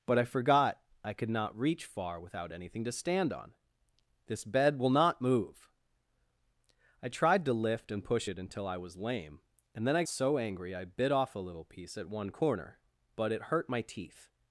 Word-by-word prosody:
But 125 -1 +4
I 120 - +6
forgot 135 +3 +4 0.2
I 105 +1 -5
could 115 +2 -5
not 110 -1 -2
reach 155 +7 0
far 85 -2 -7
without 85 0 -9
anything 90 +6 -8
to 120 - -2
stand 175 +9 +1
on! - - -10 0.7
This 110 0 -6
bed 135 +5 +4
will 130 +1 +3
not 160 +5 +5
move! 125 -4 0 1.3
I 125 - -5
tried 165 +8 +4
to 130 - +3
lift 115 0 -1
and 100 -2 -4
push 115 -3 0
it 95 -3 -6
until 100 +2 -7
I 90 -1 -4
was 90 +1 -12
lame, 100 -9 -5 0.3
and 110 +3 -3
then 140 - +4
I 170 - +4
so 135 +1 +2
angry 95 -6 -5
I 90 0 -7
bit 125 +10 0
off 135 -5 +2
a - - -5
little 85 -4 -10
piece 90 +1 -14
at - - -8
one 105 -2 -6
corner, 130 - -1 0.4
but 110 0 0
it 110 - -3
hurt 160 -3 -1
my 120 -2 0
teeth. 110 - -14
115 Hz, 200 wpm, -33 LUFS, 95-130 Hz, 1.3 s, I